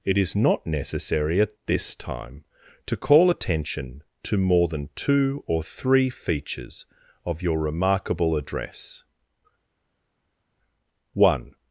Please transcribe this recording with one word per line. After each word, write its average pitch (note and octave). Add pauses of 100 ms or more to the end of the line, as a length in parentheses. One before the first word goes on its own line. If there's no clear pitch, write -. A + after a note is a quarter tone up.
It G2
is F#2+
not C3
necessary D#2
at G#2 (140)
this -
time B1+ (440)
to A2
call E3+
attention D2 (200)
to -
more F2+
than D2
two C#3
or E2
three C3
features - (400)
of E2
your E2
remarkable E2
address: - (2000)
one. E2 (140)